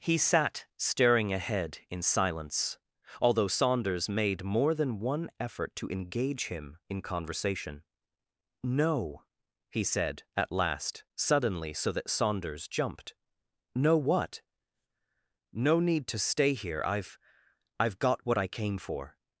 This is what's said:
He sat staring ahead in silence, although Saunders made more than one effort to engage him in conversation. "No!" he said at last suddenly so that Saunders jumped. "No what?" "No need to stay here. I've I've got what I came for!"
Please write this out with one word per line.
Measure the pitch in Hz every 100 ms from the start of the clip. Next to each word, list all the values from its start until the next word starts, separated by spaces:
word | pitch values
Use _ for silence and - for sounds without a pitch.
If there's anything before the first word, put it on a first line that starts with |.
He | - 165
sat | - 170 147 - - -
staring | - - 123 120 104
ahead | 95 - 104 82 - _
in | 90
silence, | 85 - 95 82 76 - - - _ _ - -
although | 123 110 98
Saunders | - 131 127 98 90 85
made | 104 104 92
more | 95 107 143
than | 156 143 107
one | 113 147 170 _
effort | 120 - 80
to | - -
engage | 95 90 117 135 139 -
him | 85 73 78 _
in | 98
conversation. | - 87 80 80 101 95 82 73 _ _ _ _ _ _ _ _
"No!" | 127 131 160 147 82 73 _ _ _ _ _
he | 113
said | 101 104 80 76 _
at | - -
last | 92 87 71 - - -
suddenly | - - 147 120 90 80
so | 76 107
that | 87 -
Saunders | - 110 104 85 73 -
jumped. | - 131 - - - _ _ _ _ _
"No | 127 147
what?" | 165 135 170 87 - _ _ _ _ _ _ _ _ _ _ _
"No | - 135 165
need | 175 160 131
to | 110 -
stay | - 143
here. | 127 95 78
I've | - 104 92 - _ _ _ _ _ -
I've | 113 98
got | 127 127
what | 120 113
I | 95
came | - 104 98
for!" | - 73 69 _ _ _